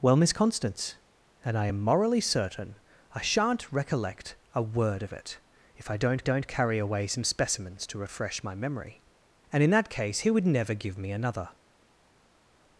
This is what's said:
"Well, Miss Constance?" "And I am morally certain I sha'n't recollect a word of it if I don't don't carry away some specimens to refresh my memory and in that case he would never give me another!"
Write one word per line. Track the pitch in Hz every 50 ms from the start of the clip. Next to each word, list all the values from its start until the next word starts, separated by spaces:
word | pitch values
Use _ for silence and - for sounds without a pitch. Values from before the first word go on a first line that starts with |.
"Well, | - 127 131
Miss | 147 170 165 -
Constance?" | - 208 226 - - - 107 - - - - - - _ _ _ _ _ _ _ _ -
"And | 127 110
I | 110 104
am | 104 101 101
morally | 104 110 135 180 214 226 240 233
certain | - - - 127 101 92 - - 98 104 104 - _ _ - - _ _
I | - -
sha'n't | - - - 220 208 233 247 233 - -
recollect | 135 139 139 - 160 127 104 95 95 - - - - - _ _ -
a | 127
word | 113 110 110 117 113 107 101 95
of | 104 95
it | - - - - - - _ _ _ _ _ _ _
if | - - -
I | 107
don't | 104 127 123 131 127
don't | - 139 131 139 135
carry | - - - 127 117 113
away | 110 104 101 107 101 101
some | 98 - 127 113
specimens | - - - 127 - - - 98 90 92 98 -
to | - -
refresh | 107 101 98 - - 117 95 - - -
my | 104 95
memory | 98 120 143 147 110 - 98 - - _ _ _ _ _ _ _ _ _ _
and | - 143
in | 147 160
that | 202 220 214 -
case | - - 110 104 104 -
he | - 214
would | 220 226 180
never | 180 147 123 113 110 113
give | 101 - 101 92
me | 101 95 95
another!" | 101 104 120 123 110 98 87 - - _ _ _ _ _ _ _ _ _ _ _ _ _ _ _ _ _ _ _ _ _ _ _ _